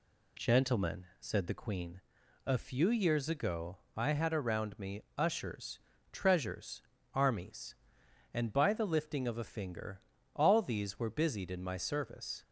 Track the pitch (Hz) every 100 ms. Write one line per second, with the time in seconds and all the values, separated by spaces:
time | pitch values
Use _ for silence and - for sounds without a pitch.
0 | _ _ _ - - 120 135 113 87 90
1 | 90 _ - 104 87 101 - 95 87 90
2 | _ _ _ _ - 131 - 123 185 240
3 | 185 151 135 160 104 85 85 90 _ -
4 | 127 147 165 160 120 110 107 101 98 101
5 | - - 165 - 95 - - - _ _
6 | _ - 190 180 117 90 - - _ _
7 | _ 135 135 107 98 - - - - _
8 | _ - _ 120 117 135 160 214 208 160
9 | - 143 127 113 113 - 92 90 90 95
10 | _ _ _ - 160 220 165 107 101 -
11 | 113 131 160 113 90 90 92 92 - 147
12 | 139 - - - _